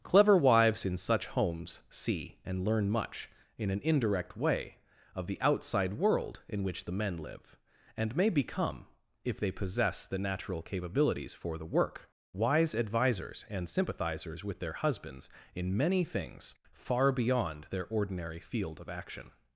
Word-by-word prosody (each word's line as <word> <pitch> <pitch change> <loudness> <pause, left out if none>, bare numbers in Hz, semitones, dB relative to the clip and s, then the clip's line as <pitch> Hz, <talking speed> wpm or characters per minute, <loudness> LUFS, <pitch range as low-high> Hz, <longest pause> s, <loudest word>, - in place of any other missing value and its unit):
Clever 205 +2 +8
wives 115 - +7
in 90 -2 -1
such 95 - +2
homes 85 0 -2
see - - -2
and 95 0 -3
learn 110 -2 +2
much, 110 +1 -2 0.3
in 105 - -2
an 95 +1 0
indirect 110 - +1
way, - - 0 0.4
of - - -6
the - - -4
outside 95 -1 +2
world 205 - +1
in 105 -3 -3
which 90 -2 -4
the - - -6
men 100 -2 -2
live; 75 -2 -12 0.4
and 110 +1 -2
may 190 +5 +5
become, 145 - -1 0.4
if - - -3
they 100 -3 0
possess 95 -1 0
the 95 - -3
natural 95 -3 -3
capabilities 90 - 0
for 80 -1 -6
the 80 - -9
work, - - 0 0.2
wise 140 +11 +3
advisers 115 -2 0
and 95 -5 -4
sympathizers 85 - -2
with 100 -2 -6
their - - -4
husbands 65 -1 -3 0.2
in 90 +2 -2
many 180 - +3
things - - -6 0.2
far 130 +2 +2
beyond 120 - 0
their 95 -2 -4
ordinary 95 -6 -3
field 85 -1 -5
of - - -13
action. - - -8
100 Hz, 155 wpm, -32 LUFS, 90-120 Hz, 0.4 s, Clever